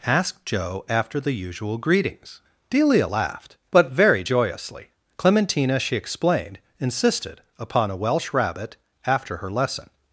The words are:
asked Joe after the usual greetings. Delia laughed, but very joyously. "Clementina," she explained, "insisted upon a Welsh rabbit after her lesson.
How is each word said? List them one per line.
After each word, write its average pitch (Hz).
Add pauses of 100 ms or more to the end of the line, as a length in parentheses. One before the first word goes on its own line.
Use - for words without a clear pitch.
asked 156
Joe 92
after 113
the 139
usual 104
greetings. - (280)
Delia 262
laughed, 90 (140)
but 165
very 135
joyously. 101 (280)
"Clementina," 180
she -
explained, 107 (220)
"insisted - (160)
upon 113
a 95
Welsh 113
rabbit 101 (300)
after 127
her 95
lesson. 123 (220)